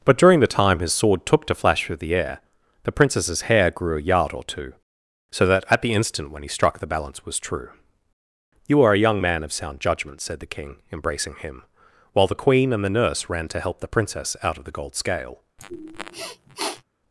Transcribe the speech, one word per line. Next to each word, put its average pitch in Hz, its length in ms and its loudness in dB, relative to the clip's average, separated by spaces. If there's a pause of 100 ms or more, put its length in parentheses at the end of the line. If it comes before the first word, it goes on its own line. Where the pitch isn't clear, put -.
But 131 140 6
during 180 220 8
the 113 80 6
time 95 320 2
his 82 140 -2
sword 98 320 0
took - 220 2
to - 80 -2
flash 85 300 2
through - 120 -8
the 80 180 -4
air 69 260 -4 (420)
the - 80 -4
Princess's 101 500 0
hair 101 280 4
grew 82 260 -4
a 76 60 -4
yard 82 320 0
or 62 100 -12
two, 67 300 -12 (580)
so - 140 0
that 95 240 2
at - 140 2
the 117 100 -2
instant 82 380 -2
when 73 100 -14
he 71 80 -14
struck - 300 0
the - 80 -10
balance 76 360 -8
was - 140 -10
true. 69 320 -8 (960)
"You 147 140 6
are 107 120 8
a 104 120 4
young 107 160 2
man 87 240 0
of 76 80 -10
sound 71 300 -10
judgment," 78 400 -4
said 82 180 -8
the - 140 -14
King, 71 240 -12 (160)
embracing 76 420 -6
him, 67 280 -14 (500)
while 98 160 4
the - 80 -4
Queen 131 340 4
and 104 140 0
the 98 120 -2
nurse 101 320 -2
ran 82 200 -4
to 87 100 -8
help 87 220 -6
the - 120 -10
Princess 101 500 -2
out 78 140 -2
of 71 60 -18
the - 80 -14
gold 73 240 -10
scale. 65 480 -6 (1700)